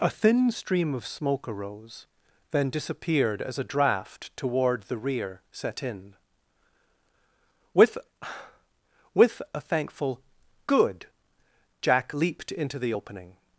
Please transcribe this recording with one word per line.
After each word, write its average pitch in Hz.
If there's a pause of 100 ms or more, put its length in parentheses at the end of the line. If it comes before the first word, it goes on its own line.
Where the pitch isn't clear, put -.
A 262
thin 240
stream 175
of 120
smoke 139
arose, 104 (440)
then 139
disappeared 135
as -
a 135
draft 117
toward 127
the 120
rear 110 (100)
set -
in. 101 (1600)
With 175 (1120)
With 226 (100)
a 151
thankful 147 (460)
"Good!" 131 (760)
Jack 127
leaped -
into 139
the 117
opening. 95 (220)